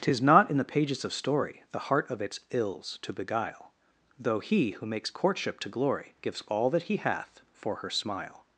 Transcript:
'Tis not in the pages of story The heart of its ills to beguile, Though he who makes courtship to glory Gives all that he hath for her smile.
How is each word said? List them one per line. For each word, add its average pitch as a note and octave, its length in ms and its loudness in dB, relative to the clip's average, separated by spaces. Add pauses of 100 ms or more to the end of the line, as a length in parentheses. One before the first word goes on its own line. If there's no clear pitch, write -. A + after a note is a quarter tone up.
'Tis C#3 180 2
not D#3 300 8
in D3+ 80 2
the C3 60 2
pages C#3+ 420 0
of F#2+ 80 -4
story B2+ 580 -2
The - 160 -4
heart C#3 220 2
of A2 120 -4
its - 180 -6 (100)
ills - 540 -4
to - 100 -8
beguile, G2+ 580 -6 (460)
Though A#2 220 0
he C#3+ 320 2
who A2 160 -8
makes A2 240 -4
courtship - 480 -2
to G#2+ 100 -8
glory A2+ 520 -2
Gives - 260 -6
all A2 220 2
that E3 140 0
he G#3 140 -2
hath - 440 -4 (100)
for - 260 -6
her F#2 120 -10
smile. - 560 -8 (120)